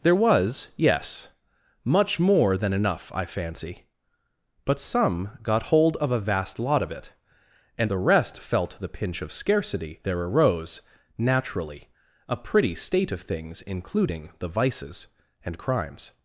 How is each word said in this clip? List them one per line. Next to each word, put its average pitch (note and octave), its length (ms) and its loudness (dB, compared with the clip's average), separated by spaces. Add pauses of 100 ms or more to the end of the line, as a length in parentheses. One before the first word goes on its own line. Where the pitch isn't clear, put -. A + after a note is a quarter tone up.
'There F3 120 6
was C#3 600 2
yes: G#2+ 500 0 (560)
much F#3+ 360 2
more E3 380 4
than G2 160 0
enough, G2 420 -2
I F#2 120 -4
fancy. E2 600 -8 (800)
But - 160 0
some G#2+ 640 0
got A2 220 0
hold D#3+ 340 4
of C#3 120 0
a A2+ 160 0
vast F#2+ 320 -2
lot C3 240 0
of D#2+ 100 -4
it, D#2 200 -12 (680)
and G#2+ 140 0
the G2 140 0
rest C#3+ 420 2
felt - 400 -2
the F#2 80 -6
pinch - 320 -6
of D#2+ 100 -8
scarcity, F#2 720 -2
there F#2 160 0
arose, F2 640 2 (360)
naturally, G#2+ 680 -2 (400)
a B2 80 -2
pretty A#2+ 400 0
state - 360 0
of F#2 100 -6
things E2 400 -6
including F2+ 800 -2
the F2+ 100 -6
vices G#2+ 580 -2 (380)
and E2+ 120 -6
crimes.' F2 540 -6 (140)